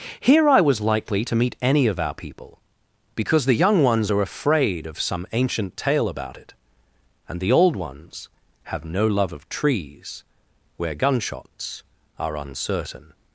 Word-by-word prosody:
Here 300 +3 +6
I 270 - +8
was 140 -9 +2
likely 110 0 0
to 120 - -2
meet 120 +2 +1
any 135 +1 +4
of 100 -6 -1
our - - -2
people - - -15 0.6
because 135 +5 +1
the 130 - +5
young 185 - +4
ones 115 -5 +2
are 100 0 +2
afraid 100 - 0
of 80 - -10
some 90 +1 -2
ancient 115 -5 -1
tale - - +1
about - - -9
it, - - -20 0.7
and 85 - -7
the 95 - 0
old 180 -3 +5
ones 80 -2 -10 0.4
have 75 - -7
no 95 +7 -1
love 100 -4 0
of 75 +2 -14
trees 95 - -3 0.5
where 85 -2 -4
gunshots 120 - -3 0.4
are 80 -1 -4
uncertain. 70 -2 -6
110 Hz, 155 wpm, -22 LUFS, 85-135 Hz, 0.7 s, I